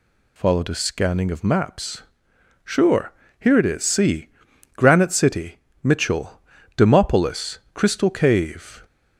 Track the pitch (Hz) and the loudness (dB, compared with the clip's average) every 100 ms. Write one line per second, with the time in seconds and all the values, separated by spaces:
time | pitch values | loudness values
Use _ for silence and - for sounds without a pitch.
0 | _ _ _ _ 95 90 85 85 - - | _ _ _ _ -2 -2 -4 -6 -8 -4
1 | 92 90 92 80 101 175 - - - - | -2 0 -4 -4 -2 -2 -4 -10 -14 -14
2 | - _ _ _ _ _ - - 349 - | -20 _ _ _ _ _ -8 0 2 2
3 | - _ _ _ 233 269 113 78 - - | -4 _ _ _ 2 2 0 -4 -4 0
4 | 196 80 - _ _ _ _ - 127 165 | 0 -2 -8 _ _ _ _ 2 4 4
5 | 180 - 143 92 85 - _ _ 131 151 | 2 0 0 -2 -12 -16 _ _ -2 -2
6 | - 80 - - _ _ _ - 107 151 | -2 -4 -6 -20 _ _ _ 2 4 6
7 | 190 101 78 - - - _ - 208 - | 4 0 -2 -6 -14 -16 _ -2 -2 0
8 | - - 139 107 80 78 - - _ _ | -4 0 2 2 -2 -10 -20 -20 _ _
9 | _ | _